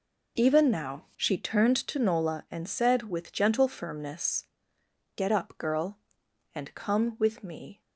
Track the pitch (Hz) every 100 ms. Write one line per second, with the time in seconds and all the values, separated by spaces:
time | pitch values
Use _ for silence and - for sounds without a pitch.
0 | _ _ _ - 247 294 294 175 139 139
1 | _ - - 180 - 214 233 254 - 277
2 | 220 165 160 156 - 170 165 - 240 247
3 | 214 170 170 - 208 220 262 - 165 151
4 | 147 156 - - _ _ _ _ _ _
5 | _ - 190 208 - - 160 156 180 208
6 | _ _ _ _ _ - 139 - - 208
7 | 233 226 220 220 180 165 139 196 _